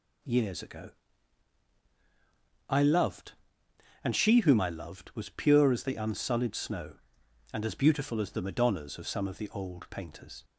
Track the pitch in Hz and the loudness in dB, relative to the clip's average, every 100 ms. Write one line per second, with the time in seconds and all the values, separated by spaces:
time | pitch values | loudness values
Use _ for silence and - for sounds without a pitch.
0 | _ _ 139 123 107 90 - - - _ | _ _ 0 0 0 -6 -10 -12 -14 _
1 | _ _ _ _ _ _ _ _ _ _ | _ _ _ _ _ _ _ _ _ _
2 | _ _ _ _ _ _ - 139 143 175 | _ _ _ _ _ _ -2 4 4 4
3 | 120 - - - _ _ _ _ _ _ | 2 -2 -20 -20 _ _ _ _ _ _
4 | 127 - - 240 165 117 90 82 80 92 | -4 0 4 6 6 4 4 -4 -10 -12
5 | - - 101 - 147 147 139 123 - 110 | -12 -10 -10 -2 4 6 6 2 -2 -4
6 | 110 101 - 117 120 - - 95 76 - | -4 -4 -2 0 -2 -4 -6 -6 -8 -14
7 | _ _ _ _ _ 110 110 - 143 151 | _ _ _ _ _ -6 -4 2 2 2
8 | - 110 101 113 95 92 123 92 71 - | -2 -4 -4 -4 -4 2 2 2 -6 -10
9 | 85 110 95 92 104 104 92 90 - - | -6 -4 -4 -6 -8 -6 -8 -10 -10 -10
10 | 85 - - - _ | -10 -14 -16 -18 _